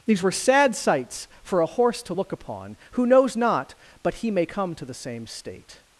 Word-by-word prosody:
These 215 -5 +1
were 190 -1 +1
sad 265 +1 +4
sights 125 -8 -2
for 185 -3 -1
a 165 - +3
horse 240 +7 0
to 180 - -8
look 195 +1 -5
upon, 100 0 -12 0.2
who 250 0 0
knows 260 -1 +5
not 235 0 0 0.3
but - - -2
he 230 - -4
may 175 -5 0
come 190 0 -5
to 150 -1 -14
the 130 - -13
same 115 -2 -11
state. - - -15
195 Hz, 210 wpm, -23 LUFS, 150-240 Hz, 0.3 s, knows